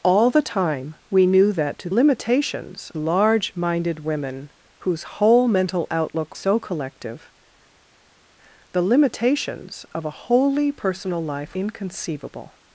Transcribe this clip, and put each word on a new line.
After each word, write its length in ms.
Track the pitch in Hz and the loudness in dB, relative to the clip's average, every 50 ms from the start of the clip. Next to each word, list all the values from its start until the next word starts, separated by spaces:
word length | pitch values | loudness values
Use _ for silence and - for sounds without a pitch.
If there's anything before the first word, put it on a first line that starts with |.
| - | 4
All 280 | 185 185 202 226 254 | 4 4 6 4 6
the 100 | 247 302 | 4 2
time 560 | 294 - - 202 185 165 151 131 131 151 156 _ _ _ | 0 2 -2 0 0 0 -2 -4 -6 -10 -12 _ _ _
we 160 | 196 190 185 | 4 4 4
knew 240 | 185 185 190 196 208 | 6 6 6 4 4
that 260 | 196 175 147 143 - - | 2 0 -2 -4 -4 -8
to 100 | - 175 | -6 -2
limitations 1000 | 185 226 269 302 262 - - - 240 277 285 - - 117 - - - - - - - | 2 4 4 4 4 2 0 0 0 0 0 -2 -6 -8 -10 -10 -14 -16 -16 -10 -8
large 560 | 156 151 160 170 185 208 220 226 220 - - _ | -4 -2 0 2 2 4 4 2 0 -2 -4 _
minded 460 | 175 175 175 170 170 165 170 160 156 | -4 -2 -2 -2 0 -2 -2 -4 -4
women 500 | 147 156 156 151 143 135 131 135 139 147 _ _ _ _ _ _ | -4 -4 -4 -2 -4 -6 -8 -10 -12 -14 _ _ _ _ _ _
whose 240 | - 190 170 160 - | -2 -2 -2 -2 -6
whole 420 | - - - 208 220 233 247 254 | -14 -2 2 4 6 6 6 4
mental 400 | 240 208 185 185 185 - 180 - - | 4 2 2 0 0 -2 -4 -4 -2
outlook 440 | - 165 160 - - 160 156 - - | -2 -2 -2 -2 -2 -6 -6 -6 -10
so 240 | - - 190 202 226 | -6 -2 0 0 0
collective, 720 | - - 185 156 139 131 _ _ - 110 117 151 - - _ _ _ _ _ _ _ _ _ _ _ _ _ _ _ _ _ _ _ _ _ _ _ - _ _ _ _ | 0 -4 -6 -4 -6 -8 _ _ -10 -10 -10 -10 -16 -20 _ _ _ _ _ _ _ _ _ _ _ _ _ _ _ _ _ _ _ _ _ _ _ -20 _ _ _ _
the 100 | - 180 | -2 -2
limitations 1000 | 175 190 233 285 302 247 - - 226 247 285 285 - - 117 - - - - - - _ - | 2 4 4 4 4 2 0 0 0 0 0 0 -4 -8 -8 -10 -12 -16 -18 -18 -20 _ -10
of 100 | 170 156 | -8 -8
a 220 | 151 147 - - - | -8 -10 -10 -2 2
wholly 420 | 240 254 269 277 269 285 294 285 | 2 4 4 4 2 2 0 -2
personal 540 | 285 - - 190 185 - - 190 175 170 165 | -4 -2 -4 -4 -4 -2 -6 -4 -4 -4 -4
life 320 | 151 143 143 147 - - | -4 -6 -6 -8 -8 -6
inconceivable. 1000 | 185 190 214 - - 202 185 - - - - 151 143 - 123 - 123 - - _ _ _ _ | -6 -6 -6 -6 -8 -10 -10 -8 -8 -6 -6 -8 -8 -8 -12 -12 -12 -14 -14 _ _ _ _